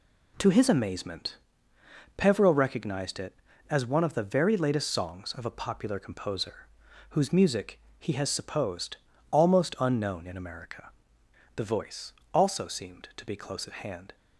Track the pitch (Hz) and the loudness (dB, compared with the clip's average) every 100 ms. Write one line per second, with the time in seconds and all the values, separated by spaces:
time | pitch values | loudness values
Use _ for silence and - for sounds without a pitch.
0 | _ _ _ - 196 185 262 160 104 90 | _ _ _ 2 4 6 6 4 0 -4
1 | 90 82 - - _ _ _ _ _ - | -8 -10 -12 -14 _ _ _ _ _ -20
2 | - - 196 196 196 143 131 120 104 95 | -18 2 2 6 6 6 2 0 -6 -6
3 | 92 - 95 _ _ _ _ 151 120 147 | -6 -8 -12 _ _ _ _ -2 0 0
4 | 170 127 104 131 175 214 147 147 - - | 0 -2 -2 0 2 2 0 0 -2 -4
5 | 87 90 98 - 113 - - 110 107 98 | -4 -8 -12 -8 -8 -6 -8 -6 -6 -6
6 | - - 104 95 - - - _ - - | -8 -10 -6 -6 -8 -10 -20 _ -20 -20
7 | - 156 139 175 190 113 - - _ _ | -6 -2 2 4 4 2 -6 -18 _ _
8 | - 131 143 - - 156 113 87 - - | -4 -2 -2 -4 -4 -2 -2 -4 -10 -12
9 | _ _ _ 143 175 185 170 - 127 123 | _ _ _ 4 6 6 4 0 0 2
10 | 101 87 90 92 90 85 - - - _ | 0 -4 -10 -10 -10 -12 -14 -16 -18 _
11 | _ _ _ _ _ - 107 107 - - | _ _ _ _ _ -8 -2 -2 -4 -14
12 | - _ _ 156 190 - 90 - 92 87 | -16 _ _ 4 4 0 -8 -10 -12 -16
13 | - - - 101 - 95 - - 107 87 | -18 -14 -10 -10 -8 -10 -10 -12 -12 -12
14 | 98 - _ | -14 -20 _